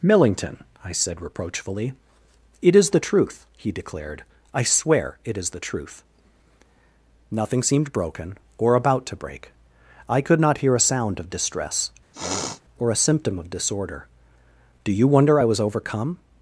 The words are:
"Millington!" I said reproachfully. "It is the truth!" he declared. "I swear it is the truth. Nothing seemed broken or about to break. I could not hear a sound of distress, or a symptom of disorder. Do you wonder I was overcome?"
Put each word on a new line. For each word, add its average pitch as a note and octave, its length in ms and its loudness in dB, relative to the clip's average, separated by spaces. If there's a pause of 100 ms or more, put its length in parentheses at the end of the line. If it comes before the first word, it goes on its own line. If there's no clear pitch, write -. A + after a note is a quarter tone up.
"Millington!" E3 600 2 (200)
I F#2 80 -10
said E2+ 300 -4
reproachfully. G2 720 -8 (680)
"It F3 140 6
is G3+ 140 8
the E3+ 100 4
truth!" - 460 0 (100)
he - 160 -4
declared. D2+ 520 -10 (300)
"I C3 100 0
swear B2+ 600 0
it G#2+ 140 -6
is F2+ 140 -6
the F2 80 -14
truth. - 440 -8 (1300)
Nothing A2+ 340 -2
seemed C#3+ 280 0
broken E2+ 460 -6 (200)
or A#2+ 180 2
about B2+ 320 2
to - 80 -10
break. - 380 -14 (560)
I B2+ 120 2
could D#3+ 180 2
not D3+ 200 2
hear C3 160 2
a A#2+ 40 2
sound A#2 400 0
of F2 100 -12
distress, - 640 -6 (880)
or A#2 120 0
a G#2+ 60 -2
symptom D3 420 0
of E2 120 -12
disorder. F2+ 580 -6 (760)
Do G#2+ 100 -2
you G#2+ 140 4
wonder C#3+ 320 6
I C3+ 80 2
was A2 160 0
overcome?" A2 580 -4 (240)